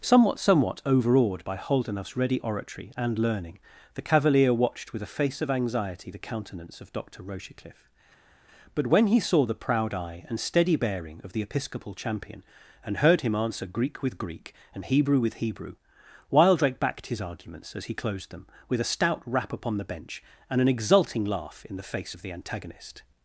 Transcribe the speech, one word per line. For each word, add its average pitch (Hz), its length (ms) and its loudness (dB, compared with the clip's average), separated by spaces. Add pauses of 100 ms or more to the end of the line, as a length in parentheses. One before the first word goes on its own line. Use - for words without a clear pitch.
Somewhat 240 360 6
somewhat 143 440 4
overawed 120 600 4
by 95 140 -6
Holdenough's 110 580 -2
ready 127 240 0
oratory - 560 -6
and 120 220 -2
learning, 104 400 -2 (380)
the - 60 -8
cavalier 139 520 4
watched - 400 -2
with 104 80 -6
a 104 120 -10
face 139 280 -2
of 139 80 -4
anxiety 113 600 -4
the 95 80 -14
countenance 101 640 -10
of 98 140 -18
Doctor - 280 -10
Rochecliffe; - 680 -14 (840)
but 139 140 0
when 185 180 6
he 214 140 4
saw 156 260 4
the 110 80 -4
proud 110 400 -2
eye 87 340 -8
and 113 120 -4
steady 170 360 2
bearing 87 480 -4
of 95 100 -14
the 107 100 -2
Episcopal 107 500 -6
champion, - 480 -8 (420)
and 104 140 -4
heard 165 240 6
him 110 140 0
answer 110 320 -4
Greek 120 340 -4
with 120 160 -4
Greek, - 380 -10 (180)
and 95 120 -10
Hebrew 139 340 4
with 113 160 0
Hebrew, 98 400 -6 (560)
Wildrake 147 480 6
backed - 280 -4
his 104 140 -4
arguments 87 540 -12
as 95 100 -8
he 117 80 -8
closed 101 380 -6
them, 87 160 -14 (220)
with 117 120 0
a - 140 -2
stout 170 320 0
rap 123 260 -2
upon 110 240 -4
the 101 80 -6
bench, - 380 -12 (260)
and 127 100 0
an 127 80 4
exulting 117 580 2
laugh 90 440 -6
in 98 60 -8
the 95 80 -8
face - 320 -8
of 87 100 -14
the 98 80 -8
antagonist. - 720 -12 (220)